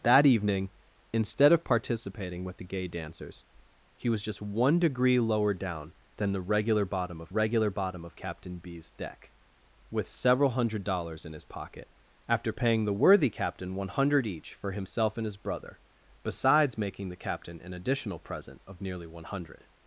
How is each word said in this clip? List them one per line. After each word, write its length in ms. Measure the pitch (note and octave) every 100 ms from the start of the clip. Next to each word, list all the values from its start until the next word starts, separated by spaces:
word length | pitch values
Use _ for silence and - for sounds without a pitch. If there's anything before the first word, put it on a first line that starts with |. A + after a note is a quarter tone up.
That 220 | A#2+ C3
evening, 460 | D3 A#2 G2+ G2 F#2+ - _ _ _
instead 380 | A2+ A2 - C#3+
of 120 | E3
participating 800 | - A#2 - A#2 G#2 G2+ F#2 F2+
with 140 | F#2 -
the 60 |
gay 240 | F2+ F#2+ F#2
dancers, 580 | F2 D#2 D2+ D2 - - - - _ _
he 140 | _ A#2+
was 140 | A2
just 180 | G#2+ G2+
one 380 | G#2 G#2 C3 E3+
degree 400 | E3 B2 B2+ B2
lower 340 | A2+ G#2+ G#2
down 400 | F#2+ F#2+ D#2+ D2+ - _ -
than 140 | G2+
the 100 | G2
regular 440 | F2+ G#2 G#2+ G#2+
bottom 360 | G2 F#2+ F2+ E2
of 120 | E2
regular 420 | G2+ A2 A2+ G#2+
bottom 340 | G2 F#2 F2
of 120 | E2 -
Captain 420 | F#2 E2+ F#2+ F2+
B's. 320 | F2 E2+ -
deck, 400 | - F2+ - - _ _ _ _ _ -
with 160 | A2 -
several 440 | - B2 B2+ C#3+
hundred 340 | A#2 A#2+ G#2+
dollars 400 | F#2+ F#2 E2 D#2+
in 80 | D#2+
his 120 | D#2
pocket, 440 | - - D#2 D2+ - _ _ _ -
after 240 | A#2 A2+
paying 320 | - A#2+ A2+
the 80 | G#2
worthy 380 | G2+ D3 G3 C#3
captain 440 | - F#2 - F#2
one 140 | F#2 F#2+
hundred 380 | - C#3 C#3+ A#2
each 260 | E2+ -
for 200 | - G2+
himself 460 | F#2+ F#2+ - A2 A#2
and 80 |
his 120 | A2 G2+
brother, 420 | G#2 F2 - - _ _ _ -
besides 520 | G#2+ - C3 D3+ D3 A2+
making 340 | G2+ - F#2+
the 60 | F2
captain 440 | G#2 F2 - E2
an 120 | F2+
additional 460 | F2+ G2+ C3+ G2+ E2
present 420 | - E2 D2 C2+ -
of 140 | F#2
nearly 260 | F#2+ F2+ E2
one 180 | E2
hundred. 400 | E2 G2 D#2+ - - _